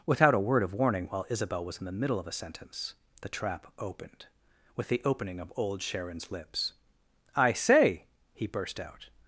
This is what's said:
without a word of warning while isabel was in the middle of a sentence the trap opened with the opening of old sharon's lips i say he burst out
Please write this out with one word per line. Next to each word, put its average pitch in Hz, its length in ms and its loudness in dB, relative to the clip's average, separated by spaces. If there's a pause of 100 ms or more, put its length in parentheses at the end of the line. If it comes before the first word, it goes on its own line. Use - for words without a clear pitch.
without 147 280 6
a 107 60 4
word 110 240 4
of 92 100 -2
warning 101 340 0
while 95 220 -4
isabel 98 340 -2
was 90 140 -8
in 95 80 -8
the 90 60 -6
middle 113 280 -2
of 85 80 -6
a 82 40 -8
sentence - 640 -10 (260)
the - 80 -10
trap - 500 -4
opened - 480 -10 (500)
with 110 120 -4
the 123 160 0
opening 98 360 -2
of 85 160 -10
old 101 260 -2
sharon's 87 480 -6
lips - 420 -4 (640)
i 127 180 4
say 226 540 4 (260)
he 117 140 -6
burst - 320 -6
out - 300 -14 (180)